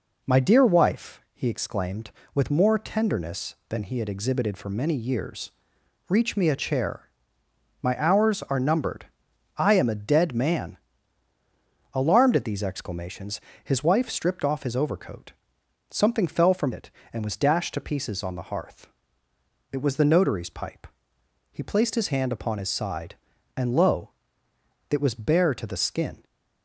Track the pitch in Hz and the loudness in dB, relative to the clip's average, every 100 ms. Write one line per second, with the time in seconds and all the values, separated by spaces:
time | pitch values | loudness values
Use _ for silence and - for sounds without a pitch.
0 | _ _ - 135 131 247 247 175 143 139 | _ _ 2 2 6 6 6 6 4 0
1 | - - _ _ 123 - - 107 92 101 | -12 -20 _ _ -4 -4 -6 -4 -4 -6
2 | - _ - 143 135 147 208 220 - 220 | -10 _ -6 -2 0 4 4 2 -2 -2
3 | 220 113 82 - - - _ 117 95 127 | 0 0 -2 -8 -12 -16 _ -6 -4 -4
4 | 104 98 113 131 110 95 101 101 151 143 | -4 -2 -2 0 -2 -4 -6 -4 -2 -2
5 | 113 120 85 - - _ _ _ _ _ | -2 -4 -4 -12 -14 _ _ _ _ _
6 | _ 202 233 - 170 139 - 139 92 - | _ 0 0 0 0 0 -2 0 0 -6
7 | _ _ _ _ _ _ _ _ 127 123 | _ _ _ _ _ _ _ _ -2 0
8 | 156 196 220 202 - 135 131 160 104 - | 2 4 2 0 -2 -2 0 0 0 -6
9 | - _ _ _ _ - 175 208 120 104 | -16 _ _ _ _ -2 2 4 2 -2
10 | 104 147 170 120 139 165 113 95 _ _ | 2 2 2 0 0 0 -4 -12 _ _
11 | _ _ _ _ _ _ _ _ _ 131 | _ _ _ _ _ _ _ _ _ -2
12 | 139 208 262 170 110 101 98 - - 87 | 4 6 6 4 0 -2 -4 -6 -8 -6
13 | 87 - 98 - - - - 135 156 208 | -8 -10 -10 -10 -14 -20 -2 0 2 2
14 | 247 - 175 180 143 147 131 120 143 95 | 0 -2 -2 -2 -4 -2 -2 -2 -2 -4
15 | - - - _ _ _ _ _ _ - | -10 -14 -18 _ _ _ _ _ _ 0
16 | 220 233 180 - 175 185 139 90 - _ | 2 2 -2 4 4 4 -2 -4 -12 _
17 | - 120 107 - 139 170 - - - 143 | -10 -6 -6 0 2 2 -2 -8 -4 -4
18 | - 101 92 90 - 95 - - - _ | -4 -6 -6 -8 -6 -8 -8 -18 -20 _
19 | _ _ _ _ _ _ _ 135 139 131 | _ _ _ _ _ _ _ -2 -2 2
20 | 147 165 175 95 85 - 82 - - _ | 4 4 4 0 -4 -8 -10 -10 -20 _
21 | _ _ _ _ _ - 139 202 233 233 | _ _ _ _ _ -12 -2 0 0 -2
22 | 202 135 127 117 117 104 95 - 104 82 | -2 -2 -2 -2 -4 -4 -6 -4 -4 -6
23 | 85 - _ _ _ - 123 127 180 87 | -8 -16 _ _ _ -4 0 2 2 2
24 | 87 _ _ _ _ _ _ _ _ 147 | -6 _ _ _ _ _ _ _ _ 0
25 | 139 - 107 170 175 120 104 92 - - | 0 0 0 2 2 0 -6 -4 -4 -2
26 | 131 - _ _ _ _ | -4 -8 _ _ _ _